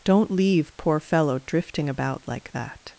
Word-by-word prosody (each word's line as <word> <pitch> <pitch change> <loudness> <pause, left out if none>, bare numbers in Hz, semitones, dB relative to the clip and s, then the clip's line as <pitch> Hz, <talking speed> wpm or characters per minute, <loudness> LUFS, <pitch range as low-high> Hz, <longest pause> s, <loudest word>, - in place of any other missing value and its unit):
Don't 205 +2 +5
leave 185 -5 +2
poor 155 -2 +1
fellow 155 -5 +1
drifting 160 -3 -2
about 65 - -4
like - - -8
that." - - -8
160 Hz, 160 wpm, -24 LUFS, 145-190 Hz, -, Don't